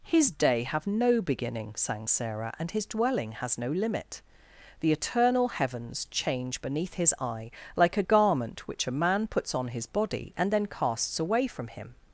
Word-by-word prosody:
"His 320 -7 +4
day 125 -7 +2
have 155 +7 -3
no 235 +3 +3
beginning," 120 - -4
sang 110 +1 -2
Sarah, 115 -1 -1
"and 165 +2 -5
His 215 -1 -2
dwelling 225 - -1
has 120 +1 -2
no 120 +1 -3
limit. 205 +9 -3 0.6
The 160 - +2
eternal 245 +9 +3
heavens 125 - -4
change 125 0 -2
beneath 155 +7 -4
His 170 -4 +7
eye, 115 -2 -6 0.2
like 175 +3 +4
a 200 - +3
garment 195 - +3
which - - -3
a - - -2
man 185 +10 +1
puts - - -2
on 125 -1 -2
his 120 -1 -5
body 210 - -3
and 185 +4 +1
then 210 -1 +2
casts 115 0 -1
away 230 +10 +1
from 125 - -9
him. 115 +1 -14
155 Hz, 180 wpm, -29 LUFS, -, 0.6 s, His